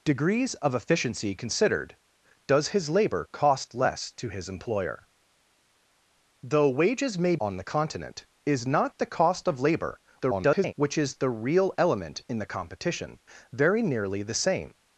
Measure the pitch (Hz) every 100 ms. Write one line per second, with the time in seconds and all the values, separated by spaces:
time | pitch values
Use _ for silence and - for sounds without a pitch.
0 | - 135 160 226 262 - 143 123 - 165
1 | 127 104 104 95 117 - - 90 65 -
2 | _ _ _ _ - 139 147 202 147 180
3 | 208 90 78 - 147 135 - 120 147 76
4 | - - 123 98 90 95 - 104 87 55
5 | _ _ _ _ _ _ _ _ _ _
6 | _ _ _ _ 123 151 143 127 180 254
7 | 277 180 175 170 104 92 - 151 151 92
8 | 67 - _ _ - 139 120 156 262 -
9 | 247 - 170 185 - 131 143 165 76 -
10 | _ _ 135 98 104 160 170 - 143 -
11 | 139 - 135 113 117 175 190 - 170 113
12 | 80 71 - 117 101 101 87 95 175 160
13 | 73 - _ - - 117 151 214 214 120
14 | 98 101 104 107 190 160 71 _ _